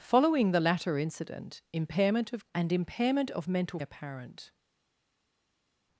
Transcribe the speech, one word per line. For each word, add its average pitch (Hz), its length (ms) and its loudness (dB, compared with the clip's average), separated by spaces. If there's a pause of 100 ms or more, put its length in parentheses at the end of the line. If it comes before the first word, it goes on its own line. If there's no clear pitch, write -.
Following 262 500 4
the 175 80 4
latter 165 380 2
incident, - 640 -6 (100)
impairment 196 640 0
of 220 200 -10
and 170 160 -2
impairment 240 600 0
of - 180 -6
mental 180 320 -2
apparent. 135 720 -12 (1500)